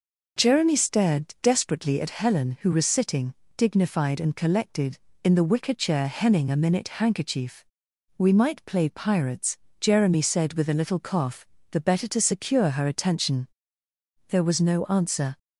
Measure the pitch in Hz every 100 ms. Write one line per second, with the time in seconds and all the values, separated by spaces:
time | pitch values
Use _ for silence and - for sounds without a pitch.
0 | _ _ _ - 233 285 330 302 - 214
1 | 185 147 151 - 240 254 - 156 143 139
2 | 151 - 233 185 127 127 190 160 151 -
3 | - 143 127 - - - 226 196 180 175
4 | 143 143 160 - 165 196 233 - 135 135
5 | - _ 185 180 165 240 - 247 - 147
6 | 139 - 233 180 135 143 165 185 - -
7 | 226 202 151 139 127 - _ _ _ _
8 | _ - 190 196 262 320 - 185 156 -
9 | 214 196 131 123 - - - _ - 208
10 | 202 165 147 180 160 160 151 151 160 175
11 | - 185 131 - - - _ 165 185 185
12 | 226 226 - 202 - 269 175 135 143 143
13 | 185 165 - 135 131 _ _ _ _ _
14 | _ _ _ 185 170 170 170 170 - 190
15 | 170 - 135 135 _